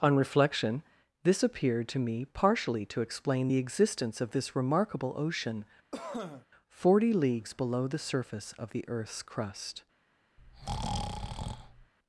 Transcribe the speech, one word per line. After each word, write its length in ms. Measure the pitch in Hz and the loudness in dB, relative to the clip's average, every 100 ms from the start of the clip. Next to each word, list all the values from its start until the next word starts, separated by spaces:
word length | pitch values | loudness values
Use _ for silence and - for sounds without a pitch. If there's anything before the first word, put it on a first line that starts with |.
On 140 | 147 | 6
reflection, 640 | 139 131 143 143 - 113 123 - _ _ _ | 6 4 4 4 4 -2 -2 -8 _ _ _
this 200 | 165 196 | 2 4
appeared 440 | 240 - 135 117 117 | 2 2 0 0 0
to 100 | 139 | -2
me 260 | 120 113 | -2 -2
partially 640 | 135 - 196 226 - 117 101 | -6 2 4 4 0 -2 -2
to 140 | - | -4
explain 480 | 113 - - 131 131 | -4 -2 0 2 2
the 100 | 131 | 2
existence 640 | 127 - 214 - 117 - | 0 2 2 2 -4 -2
of 100 | 120 | -2
this 240 | 139 - | -2 -2
remarkable 580 | 139 127 160 214 139 131 - | -2 2 2 2 -2 -4 -2
ocean, 480 | 156 165 120 110 107 - _ - - 240 185 139 _ - _ | -4 -2 -4 -6 -10 -20 _ -12 -8 -8 -10 -14 _ -20 _
forty 440 | - 180 202 233 | 2 6 6 6
leagues 400 | 208 135 117 - | 4 2 0 -4
below 360 | - 127 123 131 | -6 -2 0 -2
the 100 | 156 | -4
surface 540 | - 135 120 107 - | -4 -4 -4 -10 -12
of 180 | - 113 | -12 -8
the 140 | 117 - | -8 -6
earth's 360 | 117 110 - | -6 -6 -12
crust. 600 | - - 104 - - - _ _ _ _ _ - - - - - - - - - - - - - - - - _ | -10 -8 -8 -8 -14 -14 _ _ _ _ _ -20 -20 -12 -6 -4 -2 -4 -4 -6 -8 -8 -8 -10 -16 -20 -20 _